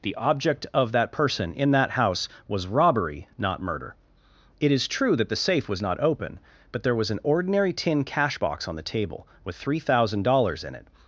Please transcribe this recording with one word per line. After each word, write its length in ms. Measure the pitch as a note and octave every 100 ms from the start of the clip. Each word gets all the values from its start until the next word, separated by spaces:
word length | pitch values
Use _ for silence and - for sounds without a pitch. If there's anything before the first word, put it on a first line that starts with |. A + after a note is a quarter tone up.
"The 120 | G#2+
object 520 | - A#2+ D3 D#3+ C#3+ -
of 180 | C#3+ A#2+
that 200 | A#2+ A2+
person 420 | - C#3+ - F2
in 180 | - C#3+
that 200 | C#3 C3
house 380 | B2+ A2 F2 - - -
was 200 | G2+ F#2
robbery, 600 | A#2 E3+ A#2 E2 D2 - -
not 240 | G2 F2+
murder. 340 | F#2 D2+ C2 - _ _ _ _ _ _
It 120 | D3
is 160 | C3+ -
true 280 | - C4+
that 140 | C#3 G#2+
the 60 |
safe 320 | G#2+ - F3 -
was 140 | F#2
not 180 | G2 F2+
open, 400 | D3 D3+ F#2+ F2+ - - _
but 120 | A#2
there 120 | B2+
was 140 | A#2 G#2+
an 100 | G#2+
ordinary 500 | D3 D#3+ F3+ G3 G3
tin 300 | E3+ F3 D3+
cash 340 | C3+ - C#3+
box 320 | - F2 C#2+ -
on 80 |
the 80 | D#2+
table, 440 | D#2 A2 G2 - - -
with 100 | F#2+
three 240 | - - D#3
thousand 440 | - B2 A2 G2+
dollars 420 | G2 C3+ G#2+ D2
in 100 | C#2
it. 120 | B1 - -